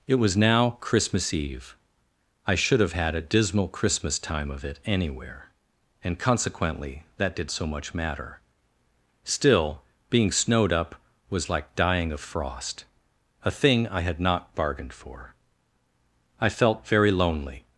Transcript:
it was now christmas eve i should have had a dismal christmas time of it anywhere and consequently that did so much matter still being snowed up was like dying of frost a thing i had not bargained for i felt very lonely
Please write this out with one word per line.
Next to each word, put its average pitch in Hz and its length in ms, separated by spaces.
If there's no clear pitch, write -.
it 135 80
was 107 200
now 113 360
christmas - 520
eve 69 440
i 98 80
should 127 240
have 90 140
had 82 220
a 82 60
dismal 101 460
christmas - 500
time 73 320
of 69 160
it 69 200
anywhere 80 680
and 87 140
consequently 78 880
that 95 180
did 78 160
so - 160
much 76 300
matter 78 460
still 82 600
being 113 200
snowed 110 420
up 85 240
was 90 200
like 80 260
dying 87 360
of 73 80
frost - 680
a 98 80
thing 120 360
i 95 140
had 85 180
not 90 360
bargained 71 380
for - 420
i 110 80
felt 110 380
very 104 240
lonely 80 540